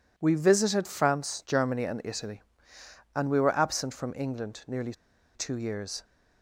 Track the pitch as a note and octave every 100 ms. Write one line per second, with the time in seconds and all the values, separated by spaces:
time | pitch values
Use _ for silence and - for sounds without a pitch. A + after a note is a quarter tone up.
0 | _ _ D#3+ D#3+ F3 G3+ G#3+ G3+ F#3 -
1 | C#3+ C#3+ C#3+ - - C3+ C3 B2 A#2 A2+
2 | - G#2+ G#2+ G#2 _ _ _ - - -
3 | _ D3 C#3 C#3 C3+ - D#3 - C3 -
4 | B2 A#2+ C3+ A#2+ A2 A2 - B2+ A#2+ A#2
5 | _ _ _ - - B2 A2+ G#2 G2 -
6 | _ _ _ _